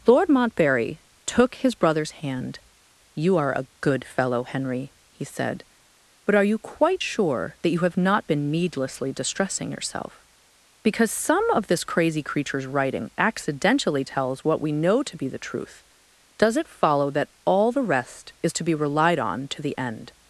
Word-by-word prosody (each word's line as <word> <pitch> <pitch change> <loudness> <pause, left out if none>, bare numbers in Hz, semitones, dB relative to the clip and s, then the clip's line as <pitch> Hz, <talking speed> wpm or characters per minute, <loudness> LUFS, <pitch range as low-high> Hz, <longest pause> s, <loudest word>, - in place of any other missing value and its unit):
Lord 290 +10 +7
Montbarry 165 - +3 0.3
took 245 +1 +4
his 260 -4 +1
brother's 155 -5 +2
hand. 135 -5 -7 0.6
'You 180 +4 +2
are 140 -4 +1
a 130 - -4
good 135 -4 +1
fellow, 125 -2 -1
Henry,' 130 +1 -5 0.2
he - - -10
said; - - -5 0.6
'but 205 - +2
are 205 -1 +7
you 210 +2 +2
quite 320 - +1
sure - - -1
that 170 - +2
you 170 - 0
have 180 0 0
not 190 +3 +3
been 145 -3 -1
needlessly 145 -5 -2
distressing 195 +10 -2
yourself? - - -7 0.6
Because 220 +1 +3
some 400 +10 +2
of 230 - +1
this 175 -3 +1
crazy 165 -3 0
creature's 140 -1 -3
writing 135 0 -2
accidentally 180 - +1
tells 135 -1 -4
what 155 +1 +2
we 155 - -2
know 175 - +3
to - - -9
be - - -5
the - - -9
truth, - - -9 0.5
does 220 +7 +4
it 325 - -2
follow 145 -2 +2
that 145 -2 -1 0.2
all 210 +6 +4
the 270 -1 -1
rest 130 -1 -2
is 170 0 +1
to 175 - -3
be 170 -1 +2
relied 155 +3 +3
on 135 +2 -3
to 155 - -7
the 145 -2 -4
end?' 125 -4 -7
160 Hz, 170 wpm, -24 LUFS, 135-205 Hz, 0.6 s, Lord